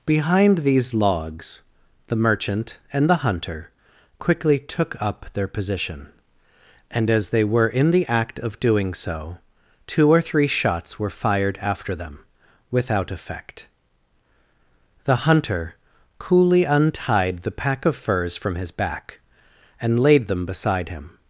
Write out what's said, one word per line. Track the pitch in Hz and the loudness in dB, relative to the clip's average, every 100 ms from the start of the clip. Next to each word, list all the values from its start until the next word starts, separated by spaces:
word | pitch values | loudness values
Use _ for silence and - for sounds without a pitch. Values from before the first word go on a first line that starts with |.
Behind | - 156 151 185 202 185 | 0 0 2 4 6 4
these | 139 135 120 | 4 2 2
logs | 113 101 85 80 82 - - _ _ _ _ _ | 2 2 0 -4 -10 -12 -12 _ _ _ _ _
the | |
merchant | 113 113 104 - 101 113 - _ | 0 2 2 -2 -4 -6 -14 _
and | 143 156 | 0 2
the | 175 | 2
hunter | 131 87 - 80 - _ _ _ _ _ | 0 -2 -6 -10 -14 _ _ _ _ _
quickly | - 165 156 143 | -2 0 2 0
took | - - 160 - | 0 -4 -4 -2
up | 107 - - | -4 -4 -8
their | - 95 | -6 -4
position, | - 95 95 - 76 73 _ _ _ _ _ _ _ _ | -4 -4 -4 -6 -10 -16 _ _ _ _ _ _ _ _
and | 117 110 | -2 2
as | 110 101 | 2 2
they | 117 | 0
were | 107 117 113 | 2 2 2
in | 123 156 | 2 2
the | 180 170 | 2 2
act | 117 113 - | -2 -2 -6
of | 117 - | -8 -2
doing | 120 107 95 | 2 2 0
so, | 87 - 80 78 90 _ _ _ _ - | -4 -6 -6 -8 -14 _ _ _ _ -6
two | - 151 | 2 6
or | 165 | 6
three | 160 156 147 | 4 0 0
shots | - 113 85 - - | 0 -2 -2 -6 -8
were | 104 | -8
fired | - 117 101 98 95 | -4 -2 0 -2 -2
after | 101 98 - | -6 -6 -6
them | 85 76 71 _ _ _ _ _ | -8 -10 -14 _ _ _ _ _
without | 123 120 104 90 | -4 0 -2 -2
effect. | 92 - 78 - - - _ _ _ _ _ _ _ _ _ _ _ _ _ | -8 -10 -14 -14 -20 -20 _ _ _ _ _ _ _ _ _ _ _ _ _
The | - 127 156 | 0 0 4
hunter | 160 - 92 80 - _ _ _ _ | 2 2 -4 -6 -12 _ _ _ _
coolly | - 180 180 180 | 2 4 6 2
untied | 170 147 156 - - 107 92 90 | 2 2 2 0 0 2 2 -2
the | 107 | -8
pack | - 139 135 | -4 -4 0
of | 170 | -2
furs | - - 92 87 - | -2 -2 -2 -2 -4
from | 104 | -4
his | 90 87 | -4 -6
back, | - 92 - - - _ _ _ _ _ _ | -4 -6 -6 -14 -20 _ _ _ _ _ _
and | 117 117 | -2 2
laid | 139 147 104 | 6 4 4
them | 90 | -4
beside | 87 92 113 92 87 | -4 -4 -2 -2 -4
him. | 85 73 _ | -10 -14 _